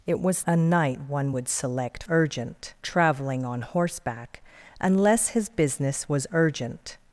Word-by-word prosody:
It 165 Hz, -, 0 dB
was 185 Hz, -1 st, 0 dB
a 170 Hz, 0 st, +3 dB
night 165 Hz, -5 st, +3 dB
one 140 Hz, -1 st, -2 dB
would 125 Hz, -1 st, -5 dB
select 125 Hz, -2 st, -3 dB
urgent 160 Hz, -8 st, -1 dB
traveling 135 Hz, -6 st, +1 dB
on 120 Hz, 0 st, -6 dB
horseback, 125 Hz, -6 st, -4 dB, 0.4 s
unless 205 Hz, +4 st, +4 dB
his 225 Hz, -3 st, -1 dB
business 145 Hz, -, -1 dB
was 145 Hz, -3 st, -1 dB
urgent. 160 Hz, -7 st, -1 dB
145 Hz, 135 wpm, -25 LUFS, 130-175 Hz, 0.4 s, unless